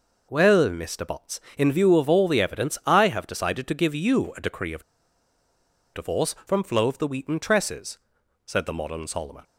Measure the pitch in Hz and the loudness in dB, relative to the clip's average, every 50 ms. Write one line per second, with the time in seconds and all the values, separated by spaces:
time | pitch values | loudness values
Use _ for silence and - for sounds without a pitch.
0 | _ _ _ _ _ _ 127 147 175 208 208 185 147 101 85 82 80 - - - | _ _ _ _ _ _ 0 4 6 6 6 6 4 2 0 -4 -8 -10 -8 -10
1 | 85 - 73 - _ _ - - _ - - - 143 143 135 170 196 190 175 160 | -8 -8 -8 -12 _ _ -14 -14 _ -16 -2 0 0 2 4 4 6 6 6 6
2 | 139 139 165 196 196 175 156 110 95 85 - - 120 - - - _ 135 165 196 | 6 4 4 4 4 2 2 2 2 0 -2 -4 -4 -4 -4 -4 _ 2 4 4
3 | 220 190 117 101 87 - - - - 180 - 131 127 - 160 147 170 160 147 147 | 4 4 0 -4 -6 -8 -8 -4 -2 -2 -2 -4 -4 -6 -2 0 0 0 0 -2
4 | 170 233 269 214 98 - - - - 98 - - 95 82 80 78 - _ _ _ | 0 2 2 2 0 -2 -8 -8 -8 -8 -6 -6 -8 -8 -8 -10 -14 _ _ _
5 | _ _ _ _ _ _ _ _ _ _ _ _ _ _ _ _ _ _ _ - | _ _ _ _ _ _ _ _ _ _ _ _ _ _ _ _ _ _ _ -12
6 | 87 - 85 104 156 - - - - - 190 202 190 - 120 110 110 127 139 - | -6 -4 -2 -2 -2 -2 -4 -12 -4 -2 -2 -2 -2 0 0 0 0 0 -2 -4
7 | 156 143 135 131 - - 156 160 - - 214 202 - - - - - - - _ | -6 -4 -4 -8 -6 -6 -6 -6 -2 0 0 0 0 -4 -10 -12 -14 -16 -16 _
8 | _ _ _ _ _ _ _ _ _ - - 101 82 90 82 80 76 76 80 82 | _ _ _ _ _ _ _ _ _ -4 -4 -4 -4 -2 -6 -6 -6 -6 -8 -10
9 | 80 78 - 87 78 71 67 - - _ _ | -10 -8 -8 -8 -10 -10 -16 -20 -20 _ _